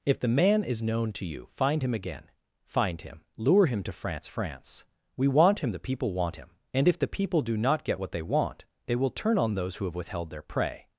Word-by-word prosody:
If 140 - +2
the 125 - -1
man 190 - +5
is 125 - -2
known 115 -1 -1
to 100 -2 -4
you, 75 -6 -9
find 140 +2 +1
him 125 -2 0
again, 95 -8 -7 0.3
find 85 -2 -1
him, - - -14
lure 185 - +6
him 110 - -1
to - - -5
France - - -5
France! - - -3 0.3
We 135 +2 +3
want 165 +9 +6
him 130 -8 -1
the 90 - -7
people 130 -6 -3
want 90 -2 -2
him! - - -16 0.2
And 135 +4 +2
if 180 - +5
the - - +2
people 195 -5 0
do 115 -3 -2
not 135 +8 +1
get - - -1
what 95 -1 -6
they 85 - -4
want, - - -1 0.2
they 120 - +1
will 130 0 +1
turn 220 -1 +1
on 110 -2 +1
those 95 -1 -3
who 100 - -4
have 90 -2 -4
withheld 85 -2 -6
their - - -9
prey." - - -4
120 Hz, 240 wpm, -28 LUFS, 95-140 Hz, 0.3 s, lure